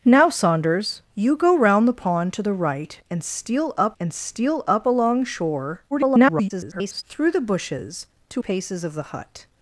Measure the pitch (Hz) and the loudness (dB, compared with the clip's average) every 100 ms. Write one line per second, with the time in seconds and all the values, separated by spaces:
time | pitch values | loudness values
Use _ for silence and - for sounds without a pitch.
0 | 240 262 320 - 180 160 160 175 214 - | 6 6 6 4 2 2 0 -2 -4 -10
1 | _ - 226 302 349 349 214 202 240 240 | _ -2 0 4 4 6 6 6 4 0
2 | 190 175 175 - 208 190 160 139 151 - | -2 -2 -2 -4 -4 -2 -2 -4 -10 -16
3 | _ 175 - - - 254 311 - 214 - | _ -8 -6 -10 -4 -4 -2 -2 -2 -2
4 | 170 - - - 254 311 - 208 254 247 | -8 -6 -12 -4 -2 -2 0 0 2 2
5 | 233 247 247 - 165 147 135 170 _ 277 | 2 0 -4 -4 -4 -4 -6 -10 _ 0
6 | 269 254 214 156 202 185 107 180 196 - | 4 6 6 4 -2 -6 -10 -8 -8 -8
7 | - - 320 339 220 185 - 139 98 175 | -12 -2 0 0 0 -2 -2 -8 -8 -14
8 | - _ _ - - 190 - 180 170 151 | -16 _ _ -8 -4 -6 -4 -8 -6 -8
9 | 143 - - - - _ | -10 -12 -14 -20 -20 _